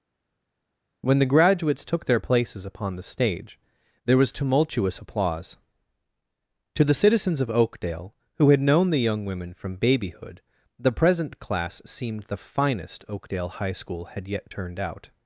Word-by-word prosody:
When 135 +1 +4
the 135 - +4
graduates 160 +1 +4
took 170 0 -4
their 125 -2 +4
places 120 -5 -1
upon 100 -1 -6
the 90 - -10
stage, 105 -3 -3 0.5
there 125 +2 +5
was 135 0 +4
tumultuous 135 - 0
applause. 90 -6 -4 1.2
To 150 - +5
the 145 - +4
citizens 195 -4 +4
of 130 - -1
Oakdale 100 -5 -1 0.2
who 145 -2 +6
had 140 -1 +6
known 155 +7 +4
the 150 -6 +2
young 105 -3 0
women 90 -2 -7
from 95 0 -9
babyhood, 115 -3 -1 0.4
the 130 - +2
present 165 +1 +1
class 85 +1 -4
seemed 110 -3 -4
the 100 - -4
finest 140 - -3
Oakdale 95 -3 -6
High 95 +1 -5
School 85 -1 -7
had 100 -1 -9
yet 100 -1 -6
turned 90 -2 -9
out. 100 - -7
115 Hz, 155 wpm, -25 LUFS, 95-140 Hz, 1.2 s, who